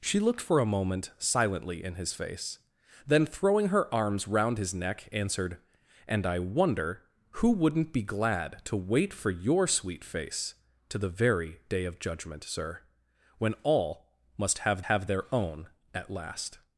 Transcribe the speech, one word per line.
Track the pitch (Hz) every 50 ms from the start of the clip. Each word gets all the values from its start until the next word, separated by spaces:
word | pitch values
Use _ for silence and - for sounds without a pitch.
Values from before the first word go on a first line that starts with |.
She | - - - 202
looked | 208 233 240 233
for | - - 175 147
a | 120
moment | 107 104 98 95 95 95 92 92 - - _
silently | - - - 123 117 104 95 87 - 87 87 82 85
in | 92 85
his | 92 87 - -
face, | - 85 82 85 - - - - - _ _ _ _ _ _ - - -
then, | 139 147 156 156
throwing | 147 - - 190 196 202 214 208 190
her | 190 202 - - -
arms | 113 107 104 101 98 -
round | 98 104 107 107 117 120
his | 110 101 90 92
neck, | 90 90 92 95 - - -
answered: | - 107 101 98 - - 92 90 87 - _ _ _ _ _ _ - - -
"And | - 110 107 90
I | 92 87 90
wonder | 90 90 104 156 190 180 110 - 78 80 95 - _ _ _ _ _ _ -
who | - - 240
wouldn't | 240 190 160 156 151 160 160 - -
be | 127
glad | 101 - 107 101 110 113 104 87 80 71 - - -
to | - -
wait | 101 90 92 110 143 196 196 -
for | - - 110
your | 90 85 90 113 160 190 190
sweet | 165 - - - 92 87 - -
face | - - 85 73 - - - - - - _ _ _ _ _ _ _
to | -
the | 107 98 92
very | 85 92 113 123 110 87 82 80 90 - _ _
Day | 104 92 90
of | 90 85 -
Judgment, | - 92 82 85 - 82 76 76 -
sir, | - - - 80 80 85 - _ _ _ _ _ _ _ _ _ _ _
when | - 110 110 110 -
all | - 147 156 131 87 76 - - _ _ _ _ _ _ _ -
must | 104 98 - -
have | - 107 104 92 90
have | - 110 101 98 -
their | 98 95 - -
own | - 120 101 82 78 73 85 - _ _ _ _ -
at | 92 - -
last." | 98 92 80 - - - - - - - _ _ _